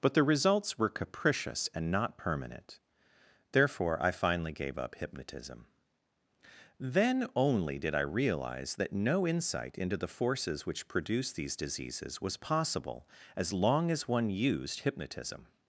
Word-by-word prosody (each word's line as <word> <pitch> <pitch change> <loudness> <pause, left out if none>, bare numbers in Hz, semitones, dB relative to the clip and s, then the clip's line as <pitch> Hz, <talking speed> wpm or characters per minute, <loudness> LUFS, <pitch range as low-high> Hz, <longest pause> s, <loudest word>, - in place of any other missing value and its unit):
But 135 - +3
the 155 - +8
results 190 +8 +4
were 110 -2 +3
capricious - - 0
and 80 +1 -3
not 100 +2 0
permanent; 65 -7 -6 0.7
therefore 115 - +4
I 90 - +4
finally 85 -3 0
gave 70 -3 -6
up - - -6
hypnotism. - - -11 1.1
Then 225 - +3
only 110 - +2
did - - -2
I - - +3
realize 65 -2 -1
that - - -2
no 170 - +2
insight 165 0 -1
into 90 -1 -1
the 90 - -4
forces 120 - -2
which - - -5
produce 125 +4 -1
these 70 - -4
diseases 65 -3 -5
was 95 -1 -3
possible 160 0 -1 0.3
as - - -1
long 125 - +3
as 160 -3 -1
one 120 -2 +2
used 95 - 0
hypnotism. - - -5
105 Hz, 140 wpm, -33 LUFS, -, 1.1 s, the